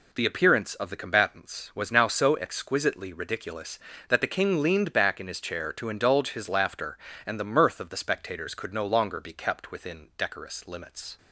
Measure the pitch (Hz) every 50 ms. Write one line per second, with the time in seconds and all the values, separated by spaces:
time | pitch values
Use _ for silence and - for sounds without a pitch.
0 | _ _ _ - 120 107 - - 175 185 151 113 98 - - - 101 90 82 -
1 | - 95 85 - 101 - - - - - - - - - _ - 104 - 117 120
2 | 117 107 - - 147 135 - - 92 - - - - - 135 143 147 147 - -
3 | 95 95 85 80 87 82 - - - - 82 82 80 - - - - - - -
4 | - _ 123 120 135 131 - 185 196 196 190 156 143 160 185 202 208 170 - 117
5 | 98 98 - - 95 92 87 - - - 90 82 78 76 - - 123 110 107 104
6 | 117 123 135 143 131 - - 117 104 - 95 98 95 92 - - 80 76 - _
7 | - - - - - - 107 107 104 104 110 143 165 127 - - 95 82 - -
8 | - - 98 - - - 92 80 80 76 - - - 92 95 110 104 98 107 113
9 | 110 98 85 80 - 82 - - - - 87 - - - - 85 - 90 85 78
10 | 76 _ _ - 95 - - - 78 - - - - - 87 87 87 - _ -
11 | - - - _ _ _